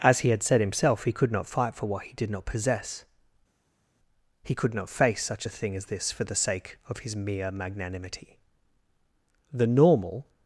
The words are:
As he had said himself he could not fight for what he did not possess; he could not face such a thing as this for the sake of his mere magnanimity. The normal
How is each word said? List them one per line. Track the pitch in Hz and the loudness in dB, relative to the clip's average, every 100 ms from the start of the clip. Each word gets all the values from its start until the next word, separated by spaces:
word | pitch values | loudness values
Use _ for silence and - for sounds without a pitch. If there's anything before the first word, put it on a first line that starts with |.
As | 127 127 | 6 6
he | 127 | 2
had | 110 | 2
said | - 127 | 4 4
himself | 101 - 151 113 | 4 2 2 2
he | - | -2
could | - 123 | 0 0
not | 107 - | 0 -2
fight | - 120 | -2 -2
for | - | -4
what | 107 98 | -4 -4
he | - | -8
did | - 107 | -6 -6
not | 101 | -4
possess; | - 113 120 113 - - _ _ _ _ _ _ _ _ _ _ _ _ _ _ | -6 -2 0 -2 -4 -14 _ _ _ _ _ _ _ _ _ _ _ _ _ _
he | - | -8
could | 131 123 | -2 -2
not | 107 87 | -2 -8
face | - 131 101 | 2 2 2
such | - 104 110 | -6 -8 -8
a | |
thing | - 107 95 | -6 -6 -6
as | 98 | -8
this | 95 - | -6 -6
for | - 110 | -6 -4
the | 101 | -2
sake | - 95 - - - | -2 -4 -8 -20 -12
of | - | -10
his | 117 107 | -8 -8
mere | 101 98 95 | -6 -4 -6
magnanimity. | 98 95 101 90 92 90 - - _ _ _ _ _ _ _ _ _ _ _ _ | -6 -8 -8 -8 -8 -10 -14 -16 _ _ _ _ _ _ _ _ _ _ _ _
The | 123 117 | 0 4
normal | 123 165 139 90 107 - _ | 8 8 6 0 -10 -14 _